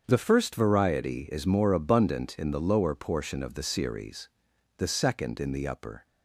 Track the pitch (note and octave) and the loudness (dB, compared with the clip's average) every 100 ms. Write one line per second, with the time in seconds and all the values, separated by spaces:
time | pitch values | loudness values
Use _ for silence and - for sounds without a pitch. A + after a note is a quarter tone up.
0 | - B2 - A#3 A3 - G#2+ G2+ G2 C#2 | 2 2 6 4 4 0 4 4 4 0
1 | C2 B1 D2 D2+ E2+ G2 G#2 F2+ D2+ A#2 | -2 -6 -6 -4 2 4 4 2 4 4
2 | F#2+ C2 B1+ - D#2 C#2+ E2+ G#2+ E2+ C#2+ | 4 0 -6 -6 -4 -2 0 2 0 -2
3 | - D#2+ - C#2+ C2 C2 - - C2 G#1+ | -4 -4 -4 -8 -8 -8 -6 -4 -4 -6
4 | G#1 - - _ _ _ _ _ F2+ - | -12 -16 -18 _ _ _ _ _ -4 0
5 | C3 - B1+ A1+ C#2 C#2 C#2 B1 A1 A1 | -2 -2 -6 -4 -4 -4 -6 -8 -10 -14
6 | _ _ | _ _